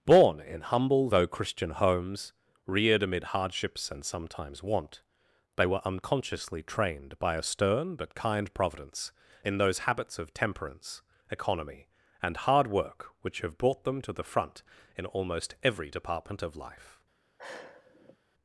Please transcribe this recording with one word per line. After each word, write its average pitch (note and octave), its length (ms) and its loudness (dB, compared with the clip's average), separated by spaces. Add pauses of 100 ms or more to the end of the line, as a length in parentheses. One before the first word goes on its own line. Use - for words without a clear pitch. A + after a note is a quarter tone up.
Born C3+ 340 10
in E2 220 -10
humble C3 500 4
though F#2 180 6
Christian - 440 -4
homes, F#2 640 0 (340)
reared G#2 360 4
amid F#2 220 -2
hardships - 680 -4
and - 140 -12
sometimes E2 580 -8
want, F#2 400 -2 (540)
they F#2 100 6
were F#2 180 2
unconsciously F#2+ 800 -4
trained D2 560 -4
by E2+ 160 0
a D#2+ 80 -2
stern C3+ 540 0
but - 180 -10
kind G#2 400 -2
Providence D2+ 560 -4 (340)
in G2 140 -2
those F#2+ 200 4
habits A#2+ 380 -2
of E2+ 160 -10
temperance, E2 720 -6 (300)
economy D#2 560 -4 (340)
and E2+ 140 -4
hard C3+ 320 4
work - 420 -2 (120)
which - 180 -8
have E2 180 -8
brought - 240 0
them C3+ 200 -4
to G#2 100 -10
the F2+ 100 -8
front - 400 -4 (340)
in F2+ 80 -8
almost F2+ 600 -6
every F2 260 -2
department E2+ 520 -6
of D#2+ 120 -6
life. - 460 -16 (1400)